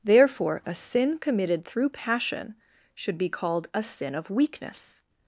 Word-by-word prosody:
Therefore 255 +6 +6
a 175 - -5
sin 255 - +2
committed 185 - 0
through 260 +5 0
passion, 235 -2 -2 0.4
should 200 -5 -4
be 180 0 -1
called 170 -2 -3
a 210 - 0
sin 215 -10 -2
of 155 +5 -6
weakness. 285 +9 0
215 Hz, 150 wpm, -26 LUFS, 175-255 Hz, 0.4 s, Therefore